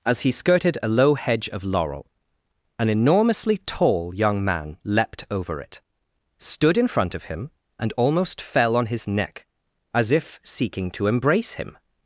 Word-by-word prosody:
As 125 0 +2
he 135 - +2
skirted 180 +4 +3
a 110 - -2
low 130 +7 +5
hedge 115 -5 -1
of 105 -2 -9
laurel, 95 -1 -3 0.7
an 115 -1 +1
enormously 205 - +3
tall 90 - 0
young 105 -1 +1
man 80 -6 -3
leapt 105 +2 -1
over 85 -7 -5
it, - - -16 0.6
stood 155 +5 +2
in 245 +1 +4
front 90 - -1
of - - -9
him, - - -9 0.3
and 110 -1 -3
almost 155 +9 +1
fell 115 0 +2
on 120 -1 +1
his 115 -1 -5
neck 105 0 -4 0.5
as 120 0 +2
if 155 0 0
seeking 95 -1 -2
to 100 +3 -2
embrace 145 - +2
him. - - -10
115 Hz, 165 wpm, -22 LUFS, 100-155 Hz, 0.7 s, low